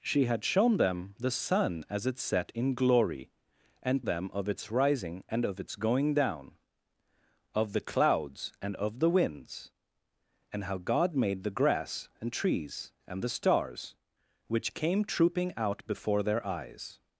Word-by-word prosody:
She 140 -3 +3
had 115 -3 -1
shown 220 +3 +5
them 90 - 0
the 130 +2 0
sun 85 -8 +1
as 105 +4 -3
it 130 -1 -1
set 90 -8 -1
in 130 +3 +1
glory, 125 - +3 0.5
and 130 0 +1
them 90 +1 -2
of 100 +1 -3
its 105 +2 -3
rising 120 -8 +1
and 115 +2 0
of 95 -1 -3
its - - -7
going 125 +8 +2
down; 130 - 0 1.0
of 110 -1 +1
the - - +1
clouds 70 -2 +1
and 100 0 -4
of 105 +5 -3
the 165 - +5
winds, 170 - -1 0.8
and 100 -1 -5
how 95 0 -3
God 170 - +1
made 100 -7 0
the 105 -2 -3
grass - - +1
and 120 +1 -5
trees, 90 - -2 0.2
and 95 +3 -6
the 120 - -1
stars, - - 0 0.5
which 115 0 -1
came 185 +7 +1
trooping 180 -1 +2
out 105 -2 -3
before 105 -1 0
their 105 +2 0
eyes. 85 -9 -7
110 Hz, 160 wpm, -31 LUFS, 95-135 Hz, 1.0 s, shown